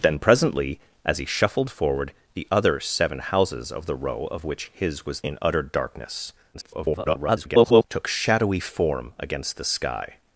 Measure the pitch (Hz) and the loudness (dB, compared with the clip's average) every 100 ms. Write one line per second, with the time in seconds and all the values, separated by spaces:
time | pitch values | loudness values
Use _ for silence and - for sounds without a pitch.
0 | 82 76 - 123 160 69 69 71 _ _ | 2 4 6 6 4 0 -4 -8 _ _
1 | - 78 67 - 107 - 131 - 76 69 | -2 -2 -4 0 0 0 -4 0 0 0
2 | 69 - _ - - 101 95 69 - - | -4 -10 _ -12 0 4 4 2 -4 0
3 | 82 69 - 95 95 58 62 - 82 65 | 0 -2 -2 2 2 -2 -8 -8 -6 -4
4 | 67 58 - - 80 71 - - 90 71 | -4 -4 -6 -6 -6 -6 -10 -4 -4 -2
5 | - 71 73 73 82 80 69 73 62 - | -8 -6 -6 -2 0 0 -2 -4 -4 -8
6 | 58 - - _ _ - - - 80 76 | -12 -12 -12 _ _ -20 -12 -4 -2 -2
7 | - 78 73 110 69 117 117 117 - 80 | -2 -2 0 0 4 4 8 6 6 -4
8 | - - - 113 107 92 - - 82 67 | -4 -2 2 2 2 0 -2 0 0 0
9 | 60 - - 69 - - 67 - 67 57 | -6 -10 -6 -6 -6 -6 -6 -4 -4 -4
10 | 50 - _ | -8 -14 _